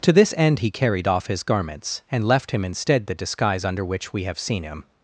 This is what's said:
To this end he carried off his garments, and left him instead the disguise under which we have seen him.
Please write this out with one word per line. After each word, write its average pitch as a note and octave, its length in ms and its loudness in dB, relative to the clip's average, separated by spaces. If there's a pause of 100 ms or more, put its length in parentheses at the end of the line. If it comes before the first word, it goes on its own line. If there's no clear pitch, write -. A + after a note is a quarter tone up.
To F3+ 100 4
this G3+ 240 6
end D#3 240 4
he G#2+ 120 0
carried G2 360 0
off F#2 200 2
his G2 160 -4
garments, E2+ 680 -4
and A#2 140 0
left B2 280 2
him G#2 120 0
instead G#2 420 0
the F#2 80 -6
disguise F#2+ 520 -2
under F#2+ 180 -2
which F#2 300 -6
we G2 100 -4
have F#2 160 -6
seen F#2+ 240 -4
him. D2+ 220 -12 (180)